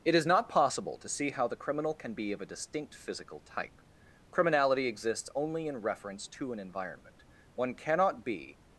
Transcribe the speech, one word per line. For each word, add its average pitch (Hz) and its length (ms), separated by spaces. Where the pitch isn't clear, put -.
It 165 120
is 160 100
not 160 240
possible 117 480
to - 120
see 143 200
how 131 180
the 120 80
criminal 151 380
can 117 220
be 104 160
of 98 100
a 95 40
distinct 135 500
physical - 460
type. - 420
Criminality 139 560
exists 113 500
only 156 320
in 139 80
reference 101 520
to 127 260
an 107 60
environment. 92 640
One 123 200
cannot 160 500
be 73 360